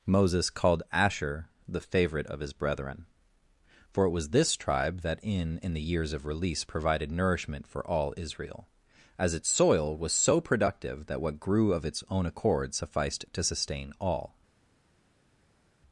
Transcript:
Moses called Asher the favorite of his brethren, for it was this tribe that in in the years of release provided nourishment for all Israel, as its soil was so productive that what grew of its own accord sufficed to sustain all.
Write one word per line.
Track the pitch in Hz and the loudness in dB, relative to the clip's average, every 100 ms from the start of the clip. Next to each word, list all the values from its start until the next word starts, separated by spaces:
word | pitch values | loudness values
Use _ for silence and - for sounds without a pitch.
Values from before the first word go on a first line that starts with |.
| - | 4
Moses | 95 95 87 - | 4 6 4 0
called | - 90 82 - | 2 4 4 0
Asher | 82 101 - 73 76 82 _ - | 2 2 2 -4 -6 -10 _ -8
the | 87 | -8
favorite | - 95 87 76 | 0 2 2 0
of | - 73 | -6 -6
his | 73 | -8
brethren, | - 73 69 67 73 87 _ _ _ _ _ _ _ _ | -4 -2 -2 -6 -10 -18 _ _ _ _ _ _ _ _
for | - | 0
it | 95 | 2
was | 85 76 | 2 0
this | 127 165 | 2 2
tribe | - - 67 73 90 | -2 0 0 0 -2
that | 85 80 | -4 -4
in | 107 98 82 82 | -2 -2 -2 -4
in | 95 | -4
the | 80 | -4
years | 78 85 78 | -2 -2 -2
of | 76 | -4
release | 73 78 92 78 | -6 -2 -2 -4
provided | - 82 78 78 76 | -6 -2 0 0 0
nourishment | 85 92 85 - 71 - | 0 0 0 -4 -10 -8
for | - | -10
all | - 85 73 - | -2 0 0 -4
Israel, | 80 - 73 - - _ _ _ - - | -10 -10 -12 -12 -18 _ _ _ -20 -2
as | 92 | 0
its | 82 - | 0 -2
soil | - 175 95 76 78 | 4 6 6 2 -2
was | 82 | -2
so | - - 165 | 2 4 2
productive | - 120 98 - 65 67 76 | 2 2 2 0 -8 -8 -6
that | 69 | -4
what | 80 76 | -2 -4
grew | 95 104 110 | 2 4 4
of | 85 | 2
its | 76 - - | -2 -6 -4
own | 95 85 | -2 -2
accord | - 110 76 67 | 0 2 2 0
sufficed | - 85 - 71 - - | -6 -4 -2 -2 -4 -8
to | - | -4
sustain | 85 - - 71 69 - | -4 -4 -4 -6 -8 -6
all. | 95 78 - _ _ _ _ _ _ _ _ _ _ _ _ _ _ _ _ | -2 -2 -4 _ _ _ _ _ _ _ _ _ _ _ _ _ _ _ _